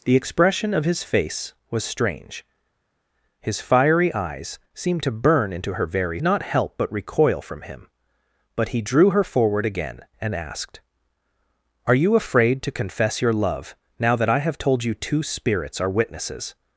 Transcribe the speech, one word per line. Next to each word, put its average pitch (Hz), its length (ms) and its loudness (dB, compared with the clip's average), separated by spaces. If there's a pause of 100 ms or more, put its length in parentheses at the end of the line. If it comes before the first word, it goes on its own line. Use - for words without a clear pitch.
The 123 120 4
expression 185 580 2
of 160 120 0
his 170 180 0
face - 500 -2 (160)
was 113 140 -2
strange, - 600 -6 (960)
his - 180 -6
fiery 160 540 4
eyes 82 460 -8 (140)
seemed 175 300 -4
to 131 80 0
burn 117 420 2
into 92 200 -4
her 92 140 -2
very 87 360 -2
not 185 220 0
help 113 340 -2
but - 140 -2
recoil 104 500 2
from 73 200 -12
him, 64 260 -16 (680)
but 113 160 -2
he 117 120 -2
drew 147 280 6
her 185 140 0
forward 104 420 0
again 78 360 -6 (180)
and 107 140 -4
asked:' 80 460 -10 (1080)
Are 123 80 4
you 180 180 4
afraid 131 480 2
to - 100 -6
confess 107 480 -2
your 120 120 2
love 95 420 -2 (240)
now 117 160 2
that 113 160 2
I 120 80 2
have 147 200 -4
told 127 260 0
you 113 100 -2
two 151 300 -2
spirits - 560 -4
are 95 100 0
witnesses - 640 -4 (220)